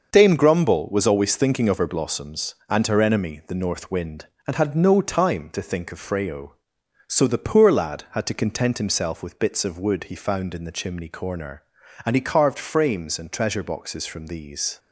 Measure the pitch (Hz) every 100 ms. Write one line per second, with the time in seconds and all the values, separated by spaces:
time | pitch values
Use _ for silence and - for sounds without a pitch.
0 | _ 196 208 151 151 165 160 85 87 101
1 | 110 104 101 - 135 131 113 92 85 87
2 | 76 - 71 80 - - _ 104 113 104
3 | 107 110 87 76 - 92 92 85 - 92
4 | 82 78 - _ - 139 147 151 185 196
5 | 196 - 180 95 76 - - 92 85 90
6 | - 101 98 71 69 _ _ _ _ _
7 | _ - 131 120 - 220 214 123 80 73
8 | - 113 - - 107 - 123 120 101 -
9 | 87 80 87 - 110 - 98 85 101 92
10 | - 90 - 95 92 85 82 - 92 87
11 | 82 - 95 87 73 69 _ _ - -
12 | - 127 - 165 147 - - 156 151 98
13 | 78 - 85 - 110 101 87 80 - -
14 | - 82 80 82 73 71 - - _